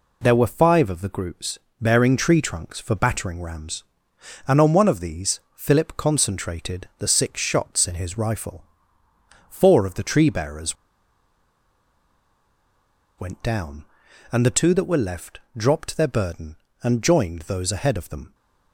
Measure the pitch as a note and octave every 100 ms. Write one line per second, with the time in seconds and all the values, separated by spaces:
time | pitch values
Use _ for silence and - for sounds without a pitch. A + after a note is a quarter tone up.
0 | _ _ B2 A#2+ A#2+ - E3 E3+ A2+ F2
1 | G2 - F2 - - - _ _ A2+ A#2+
2 | B2 C3 - E3 - A#2+ - - - G#2
3 | B2 - F#2+ E2+ E2+ E2 D#2 - _ _
4 | _ _ - - - C#3 D#3 E3+ G#3 G#2
5 | E2+ D#2+ G2 - _ _ - C#3+ D#3+ -
6 | D3+ D3+ - F#2+ - E2+ - F#2 - _
7 | G#2 - C3+ - - - - - - E2+
8 | F2+ G#2 A2 G#2+ - - _ _ _ _
9 | _ _ _ _ _ - F#3+ D#3 F#2+ -
10 | - D3 D#3 F#2+ D2+ D2+ E2+ - _ _
11 | _ _ _ _ _ _ _ _ _ _
12 | _ _ _ _ _ _ _ _ _ _
13 | _ _ F2+ G2 A#2+ A2 D#2 D2 - _
14 | _ - - B2 B2 - E3 F#3 E3+ E3
15 | F#2+ F2 - - _ A#2 A2+ D#3 - -
16 | D#3 A#2+ F#2 E2 D#2+ D#2 _ _ A#2+ A#2+
17 | A2 E3+ F2+ E2 - F#2+ F#2 G2 C#3+ G2
18 | - - - _ _ _ _